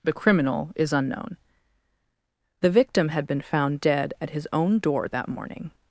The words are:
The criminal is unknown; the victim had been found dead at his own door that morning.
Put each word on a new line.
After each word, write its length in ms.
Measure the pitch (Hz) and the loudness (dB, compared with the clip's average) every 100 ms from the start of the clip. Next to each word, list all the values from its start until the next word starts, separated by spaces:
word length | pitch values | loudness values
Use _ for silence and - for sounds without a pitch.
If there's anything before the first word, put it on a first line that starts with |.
The 100 | - | -2
criminal 580 | - 220 190 135 143 156 | 2 4 4 4 0 -4
is 180 | - 156 | -2 0
unknown; 440 | 143 135 - - 175 _ _ _ _ _ _ _ _ _ _ _ _ | 2 0 -4 -10 -14 _ _ _ _ _ _ _ _ _ _ _ _
the 80 | 180 | 4
victim 400 | 196 262 - 156 | 4 4 2 0
had 180 | 156 143 | -2 -2
been 140 | 143 | -4
found 380 | - 156 143 143 | -2 0 0 0
dead 320 | 156 143 139 - | 0 0 -2 -6
at 100 | 147 | -8
his 160 | 151 151 | -8 -4
own 280 | 156 175 220 | 0 2 2
door 280 | 165 135 - | 2 0 -2
that 200 | 123 - | -6 -6
morning. 440 | - - - 160 _ _ | -8 -10 -12 -14 _ _